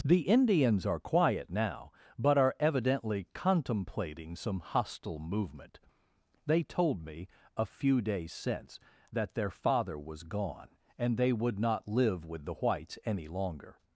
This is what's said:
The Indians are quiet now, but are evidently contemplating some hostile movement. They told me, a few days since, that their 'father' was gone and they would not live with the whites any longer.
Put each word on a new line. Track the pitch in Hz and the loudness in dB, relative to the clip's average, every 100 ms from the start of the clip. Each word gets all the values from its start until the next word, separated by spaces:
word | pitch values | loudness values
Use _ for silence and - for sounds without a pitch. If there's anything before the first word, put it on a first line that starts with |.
The | 139 180 | 6 4
Indians | 147 240 247 180 127 101 | 6 4 6 6 6 4
are | 101 82 | 2 -2
quiet | - 170 156 92 65 | 0 2 2 0 -2
now, | 92 110 - - _ - - | -2 -2 -4 -12 _ -20 0
but | 131 143 | 4 6
are | 131 - | 4 4
evidently | 151 139 120 135 110 101 92 | 0 2 0 0 -2 -4 -4
contemplating | - 185 180 131 107 92 - 85 76 80 | -4 2 2 2 -2 -2 -4 -4 -6 -10
some | 87 117 95 | -6 -4 -4
hostile | - 131 110 - 101 78 | -2 -2 -2 -8 -8 -6
movement. | 80 104 92 69 - - _ _ _ _ _ _ - | -2 -2 -2 -6 -18 -20 _ _ _ _ _ _ -2
They | 165 | -2
told | - - 170 101 | 0 0 0 0
me, | 80 78 92 _ _ | -6 -10 -12 _ _
a | - 113 | -4 -4
few | - 135 135 | 0 2 2
days | 107 98 82 | 2 -2 -4
since, | - 127 117 117 - - _ _ | -6 -4 -4 -8 -20 -20 _ _
that | 113 104 | -4 -4
their | - 101 | -2 -4
'father' | - 127 131 92 76 | -2 0 0 -2 -6
was | 73 78 | -8 -12
gone | 82 101 92 - - _ _ - | -6 -4 -4 -6 -16 _ _ -4
and | 123 120 | -2 2
they | 127 | 2
would | 117 120 98 | 2 0 0
not | 113 110 - | 0 0 0
live | 113 120 92 | 2 2 2
with | 80 82 | -4 -8
the | 78 | -6
whites | 82 123 82 78 - | -2 0 0 -4 -8
any | 117 101 78 | -4 -4 -4
longer. | 90 95 76 90 - _ | -4 -4 -4 -12 -20 _